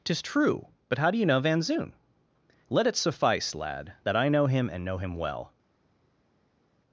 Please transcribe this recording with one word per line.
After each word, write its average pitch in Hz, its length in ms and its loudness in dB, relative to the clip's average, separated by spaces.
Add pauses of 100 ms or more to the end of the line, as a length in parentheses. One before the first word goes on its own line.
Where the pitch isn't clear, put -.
"'Tis - 180 -4
true, - 460 0 (220)
but - 80 0
how 156 140 2
do 220 60 -2
you 226 80 2
know 135 140 4
Van 160 220 2
Zoon?" 269 320 -4 (760)
"Let 196 160 2
it 220 80 0
suffice, 120 580 0
lad, 76 400 -8 (100)
that 101 120 0
I 131 140 2
know 147 160 4
him 131 240 2
and 87 140 -8
know 92 120 -4
him 90 200 -4
well. 73 360 -6 (1400)